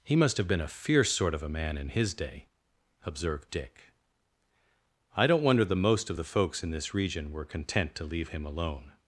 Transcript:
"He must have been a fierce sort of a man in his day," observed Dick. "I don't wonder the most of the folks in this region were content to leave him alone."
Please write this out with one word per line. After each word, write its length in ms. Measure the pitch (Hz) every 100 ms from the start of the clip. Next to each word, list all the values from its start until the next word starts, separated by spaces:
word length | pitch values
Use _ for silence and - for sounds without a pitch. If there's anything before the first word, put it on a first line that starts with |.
"He 120 | -
must 220 | 156 147 -
have 100 | 92
been 140 | 92
a 60 | 73
fierce 440 | - - 151 113
sort 240 | - 90
of 80 | 78
a 60 | 76
man 280 | 78 80 71
in 120 | 71
his 260 | 110 107
day," 320 | - - - - _ _ _ _ _
observed 480 | - 73 82 76 -
Dick. 420 | 85 67 - - _ _ _ _ _ _ _ _ _ _ _ _
"I 120 | - 131
don't 160 | 165
wonder 200 | 143 127
the 120 | 95
most 340 | 95 101 110 -
of 80 |
the 80 | 82
folks 400 | 80 107 90 -
in 80 | 85
this 220 | 80 -
region 400 | 98 95 85 76
were 120 | 76
content 500 | 71 - 73 104 82
to 100 | -
leave 240 | 78 85 80
him 160 | 80
alone." 480 | 73 73 82 71 69 _